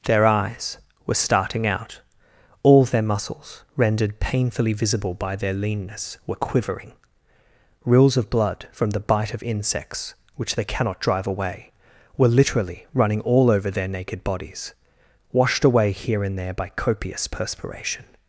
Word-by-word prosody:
Their 110 Hz, -1 st, +5 dB
eyes 105 Hz, -3 st, +1 dB, 0.3 s
were -, -, -1 dB
starting 110 Hz, -1 st, +2 dB
out; 100 Hz, -2 st, -4 dB, 0.6 s
all 140 Hz, -1 st, +9 dB
their 120 Hz, -2 st, +1 dB
muscles, 105 Hz, -2 st, -5 dB
rendered 110 Hz, -2 st, +1 dB
painfully 120 Hz, -3 st, 0 dB
visible 105 Hz, -3 st, -1 dB
by 95 Hz, 0 st, -5 dB
their 100 Hz, -1 st, -3 dB
leanness, 105 Hz, 0 st, -5 dB
were -, -, -4 dB
quivering; -, -, -3 dB, 0.9 s
rills 130 Hz, +2 st, +6 dB
of 115 Hz, -5 st, -1 dB
blood 105 Hz, -6 st, -1 dB
from 115 Hz, -3 st, -2 dB
the 105 Hz, -, -2 dB
bite 105 Hz, +1 st, 0 dB
of -, -, -7 dB
insects, 110 Hz, -2 st, -4 dB, 0.2 s
which -, -, -3 dB
they -, -, -2 dB
cannot -, -, -3 dB
drive 95 Hz, 0 st, 0 dB
away, 95 Hz, -2 st, -5 dB, 0.4 s
were 130 Hz, -2 st, +6 dB
literally 115 Hz, -8 st, +2 dB
running 105 Hz, -4 st, +2 dB
all 125 Hz, +2 st, +5 dB
over 100 Hz, -2 st, +1 dB
their 95 Hz, -1 st, -3 dB
naked 95 Hz, 0 st, -8 dB
bodies, 95 Hz, -1 st, -6 dB, 0.6 s
washed 125 Hz, +3 st, +4 dB
away 115 Hz, -6 st, +5 dB
here 100 Hz, +1 st, -3 dB
and 95 Hz, -1 st, -4 dB
there 90 Hz, 0 st, -6 dB
by -, -, -6 dB
copious -, -, -3 dB
perspiration. -, -, -6 dB
105 Hz, 150 wpm, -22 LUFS, 100-120 Hz, 0.9 s, all